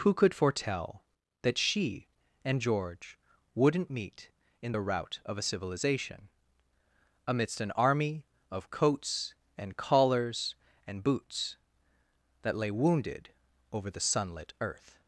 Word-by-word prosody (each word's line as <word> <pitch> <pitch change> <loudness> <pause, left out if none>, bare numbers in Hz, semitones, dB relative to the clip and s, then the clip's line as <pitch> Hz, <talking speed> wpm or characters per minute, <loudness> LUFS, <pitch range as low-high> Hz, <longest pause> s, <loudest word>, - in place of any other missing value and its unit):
Who 205 -1 +6
could 190 -1 +7
foretell 145 -3 0 0.4
that - - +3
she - - +1 0.4
and 135 0 +1
George 100 -8 -2 0.3
wouldn't 150 +7 +4
meet 110 -8 -8 0.3
in 120 0 -5
the 110 - -1
rout 100 -1 -3
of - - -6
a - - -5
civilization, 100 +3 -2 1.0
amidst 120 -3 0
an 105 -4 -3
army 150 +3 +3 0.3
of 95 0 -8
coats 150 -3 +1 0.2
and 95 -2 -9
collars 125 -4 +3 0.3
and 100 -1 -9
boots 140 -4 -1 0.9
that - - 0
lay 105 -1 -2
wounded 145 - +1 0.4
over 100 -2 -5
the - - -11
sunlit 85 -6 0
earth? - - -6
120 Hz, 125 wpm, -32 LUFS, 100-140 Hz, 1.0 s, could